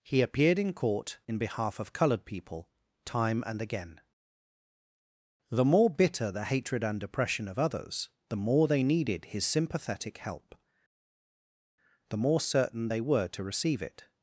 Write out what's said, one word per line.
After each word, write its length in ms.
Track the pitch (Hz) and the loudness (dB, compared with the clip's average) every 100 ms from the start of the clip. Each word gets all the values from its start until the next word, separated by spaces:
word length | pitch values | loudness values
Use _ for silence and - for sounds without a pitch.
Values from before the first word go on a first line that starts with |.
He 180 | - 135 | 2 2
appeared 380 | 120 - 156 180 | 2 4 4 4
in 140 | 202 | 0
court 460 | 180 117 104 - - - | -2 0 0 -4 -12 -6
in 120 | 110 | -4
behalf 420 | 107 - 110 - | -2 -2 -4 -4
of 140 | 104 | -10
colored 320 | - 156 113 - | 0 2 2 -4
people, 420 | 95 - 82 - _ _ _ | -12 -10 -12 -12 _ _ _
time 400 | - 120 113 113 110 | -4 0 0 0 -4
and 140 | 110 | -8
again. 380 | 110 104 85 80 _ _ _ _ _ _ _ _ _ _ _ _ _ _ _ | -6 -6 -8 -16 _ _ _ _ _ _ _ _ _ _ _ _ _ _ _
The 160 | 113 127 | 2 6
more 240 | 180 226 | 6 6
bitter 420 | 151 180 - 110 | 4 2 2 -4
the 120 | 95 | -4
hatred 400 | 104 135 - 123 | -2 -2 -2 -2
and 180 | 110 104 | -2 -4
oppression 460 | 98 - 117 - 101 | -4 -2 -2 -2 -4
of 100 | 95 | -2
others, 520 | 156 98 - - - _ _ | -2 -2 -6 -8 -10 _ _
the 60 | 104 | -2
more 320 | 104 139 151 | 2 4 4
they 160 | 147 | 4
needed 420 | 131 165 131 87 - | 4 2 0 -4 -4
his 200 | 104 - | -4 0
sympathetic 720 | 156 160 160 - 101 110 - | 0 0 -4 -6 -8 -8 -10
help, 380 | 110 80 _ - _ _ _ _ _ _ _ _ _ _ _ _ _ _ _ | -10 -10 _ -20 _ _ _ _ _ _ _ _ _ _ _ _ _ _ _
the 80 | 110 | -2
more 240 | 131 160 | 2 2
certain 480 | - 139 127 117 113 | 2 2 0 -2 -2
they 140 | 113 | -2
were 260 | 123 131 90 | 2 2 0
to 140 | - | -4
receive 400 | 98 - 170 127 | -4 -2 0 -2
it. 260 | 73 - - _ | -6 -12 -20 _